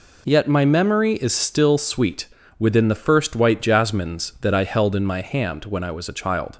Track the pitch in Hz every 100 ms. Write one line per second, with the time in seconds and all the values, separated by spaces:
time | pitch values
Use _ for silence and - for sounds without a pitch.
0 | _ - - 151 143 143 139 156 202 214
1 | 220 214 120 - - - 147 143 - -
2 | 107 - - _ - _ 110 113 113 107
3 | - 156 147 113 117 110 110 110 113 104
4 | 85 82 - - 104 95 98 113 104 98
5 | 98 92 92 139 101 76 101 98 90 80
6 | - - 95 87 -